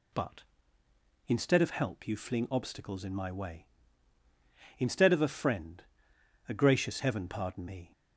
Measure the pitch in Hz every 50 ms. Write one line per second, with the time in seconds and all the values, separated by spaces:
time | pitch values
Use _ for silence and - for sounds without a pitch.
0 | _ _ _ - 87 - - - - _ _ _ _ _ _ _ _ _ _ _
1 | _ _ _ _ _ - 120 113 - - 180 175 175 - - - 139 98 87 _
2 | - - 107 104 - - 123 117 117 - 135 127 - - - - - - 98 95
3 | 101 95 95 95 95 92 92 98 98 90 82 80 _ _ _ _ _ _ _ _
4 | _ _ _ _ _ _ _ _ _ _ _ _ - - - _ 131 120 - -
5 | 190 185 175 147 156 143 - - - 143 113 90 80 82 87 90 - _ _ _
6 | _ _ _ _ _ _ _ _ _ - 113 98 143 139 135 127 - - - -
7 | - 135 104 107 92 90 - 110 95 92 - - 90 87 95 90 82 82 _ _
8 | _ _ _